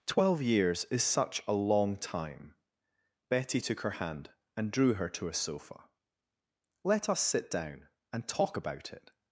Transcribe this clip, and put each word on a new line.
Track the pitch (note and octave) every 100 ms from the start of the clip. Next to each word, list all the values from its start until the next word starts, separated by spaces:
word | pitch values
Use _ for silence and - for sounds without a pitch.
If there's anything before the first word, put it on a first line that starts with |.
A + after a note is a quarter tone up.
"Twelve | - - F#3+ E3
years | B2 A2 F#2 F2
is | - B2
such | - - - - -
a |
long | G#2 G2+ G#2 G2+
time." | G2+ - F2+ D#2 C#2 - _ _ _ _ _ _ _ _
Betty | B2+ C3 B2+
took | - A2+
her | G#2+
hand | - E2+ D2+ - _ _ -
and | G#2+
drew | B2+ C3+
her | G2+ F2
to | - F2
a |
sofa. | - - D2 - - - _ _ _ _ _ _ _ _ _
"Let | F3+ G#3+ G#3+
us | F#3
sit | - - -
down | E2+ D#2 C#2+ - _ _
and | A#2 -
talk | - G3 -
about | D#2+ C#2+ -
it." | - - _ _